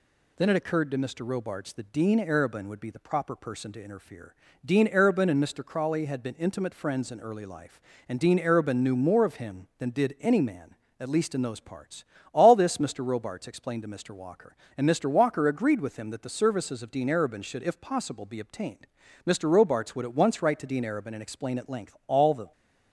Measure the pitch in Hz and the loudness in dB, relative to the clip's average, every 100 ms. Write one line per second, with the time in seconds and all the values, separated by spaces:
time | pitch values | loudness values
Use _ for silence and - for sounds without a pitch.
0 | _ _ _ _ 190 185 - 170 151 135 | _ _ _ _ 2 2 0 -2 0 -2
1 | 135 - 120 127 113 98 98 - 101 147 | -4 -6 -6 -6 -6 -10 -12 -14 -6 0
2 | 180 226 170 151 131 107 98 104 113 - | 2 2 2 2 2 -2 -10 -10 -12 -14
3 | - 151 - 123 - 104 113 110 101 98 | -4 -4 -4 -10 -10 -12 -12 -14 -16 -18
4 | - 90 85 _ _ _ 127 196 220 190 | -18 -20 -20 _ _ _ 4 4 6 6
5 | 196 185 185 143 143 - - 165 156 156 | 6 6 4 4 2 -4 -8 -4 -2 -2
6 | 151 135 123 123 170 202 185 - 156 131 | -4 -6 -8 -4 -4 -2 -6 -4 -4 -2
7 | 120 113 113 107 101 85 85 _ _ - | -4 -8 -10 -10 -12 -14 -18 _ _ -20
8 | - 123 170 180 165 170 143 123 131 127 | -10 0 4 4 4 4 4 0 2 2
9 | 143 220 208 - 113 92 98 _ 123 117 | 4 4 2 -2 -12 -12 -18 _ -6 -2
10 | 135 - 226 240 123 90 82 _ _ _ | -2 -2 2 2 2 -4 -20 _ _ _
11 | 127 156 160 135 123 107 - 82 - - | -2 -2 0 -4 -4 -6 -14 -18 -18 -20
12 | _ _ - 151 208 233 175 - 143 - | _ _ -6 8 10 10 4 0 -4 -2
13 | 127 127 110 92 - - - 117 107 101 | -4 -4 -4 -10 -14 -12 -8 -8 -8 -14
14 | - 98 92 87 - _ _ - 147 165 | -14 -14 -16 -16 -20 _ _ 0 0 2
15 | 139 156 240 175 147 147 254 277 135 - | 2 4 4 4 0 2 0 0 -2 -8
16 | 110 113 127 - 214 196 - 123 117 135 | -10 -10 -12 0 2 2 -6 -10 -8 -4
17 | 127 165 143 107 98 127 170 - - 269 | 0 0 0 -4 -10 -6 -6 -8 -6 -6
18 | - 107 101 113 104 - 165 95 - _ | -6 -12 -12 -12 -12 -10 -10 -10 -20 _
19 | - - - 180 156 180 202 120 110 123 | -20 -8 -2 0 4 4 4 2 -2 -6
20 | 120 127 208 - 160 151 135 131 113 104 | -4 2 2 2 -2 -2 -4 -4 -4 -6
21 | 107 107 107 - 131 123 120 127 95 _ | -8 -12 -12 -10 -6 -6 -6 -12 -12 _
22 | - 135 151 131 98 _ _ _ _ | -2 4 4 2 -8 _ _ _ _